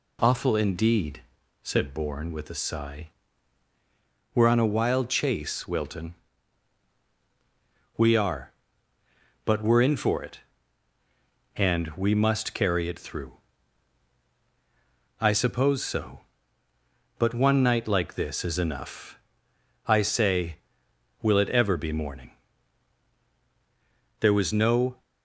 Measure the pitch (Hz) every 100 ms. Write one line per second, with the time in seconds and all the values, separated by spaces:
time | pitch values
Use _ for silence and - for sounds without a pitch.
0 | _ - 120 123 135 110 104 90 110 117
1 | 76 69 - _ _ _ - 117 71 73
2 | 76 71 80 78 - - - 76 71 71
3 | 80 _ _ _ _ _ _ _ _ _
4 | _ _ _ 123 117 120 113 107 117 131
5 | 120 - 143 92 76 - - 85 76 -
6 | 82 87 _ _ _ _ _ _ _ _
7 | _ _ _ _ _ _ _ _ _ -
8 | 113 110 101 71 - _ _ _ _ _
9 | _ _ _ _ - 107 107 120 127 147
10 | 117 80 71 - _ _ _ _ _ _
11 | _ _ _ _ _ - 95 87 80 90
12 | 98 104 107 107 - - 95 87 85 85
13 | - 78 - - _ _ _ _ _ _
14 | _ _ _ _ _ _ _ _ _ _
15 | _ _ 110 107 123 - 139 139 - 80
16 | - - _ _ _ _ _ _ _ _
17 | _ _ 117 117 135 139 127 120 110 98
18 | 85 - 76 - 87 80 82 67 - -
19 | - - _ _ _ _ _ _ - 110
20 | 104 - 104 92 85 78 _ _ _ _
21 | _ _ 110 101 101 123 104 85 80 78
22 | 73 67 64 _ _ _ _ _ _ _
23 | _ _ _ _ _ _ _ _ _ _
24 | _ _ 107 104 92 107 113 120 127 123
25 | _ _